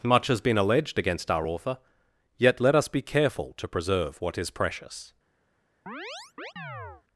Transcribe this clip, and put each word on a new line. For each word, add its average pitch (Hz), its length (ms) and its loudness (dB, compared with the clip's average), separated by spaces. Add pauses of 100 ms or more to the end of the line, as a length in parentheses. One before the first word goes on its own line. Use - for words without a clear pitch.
Much 123 240 6
has 120 140 2
been 113 160 2
alleged 110 400 2
against 90 320 -2
our 82 180 0
author: 85 320 -4 (600)
yet 123 240 4
let 135 120 6
us 151 140 4
be 139 140 -4
careful 127 560 0
to - 100 -8
preserve 87 520 -2
what 87 180 -4
is 90 140 -4
precious. - 640 -6 (2000)